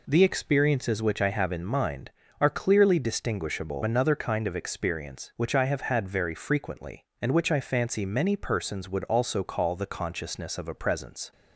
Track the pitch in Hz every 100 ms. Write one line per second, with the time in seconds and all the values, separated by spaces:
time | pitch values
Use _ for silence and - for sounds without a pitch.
0 | - 151 190 - - 143 147 139 - 107
1 | 110 101 98 101 90 87 90 135 98 67
2 | - _ _ _ 147 - - 202 202 175
3 | 117 - 120 104 78 - 80 71 110 117
4 | 139 147 - 110 107 85 - - 95 80
5 | 71 65 - - 120 135 131 139 - 120
6 | 95 98 87 80 - 147 - 73 71 53
7 | _ _ 117 156 - 147 - 127 117 -
8 | 95 110 185 202 - 95 - 98 92 95
9 | - 117 120 101 92 - 85 90 101 -
10 | 85 85 82 - 82 - 82 78 104 85
11 | 60 - - _ _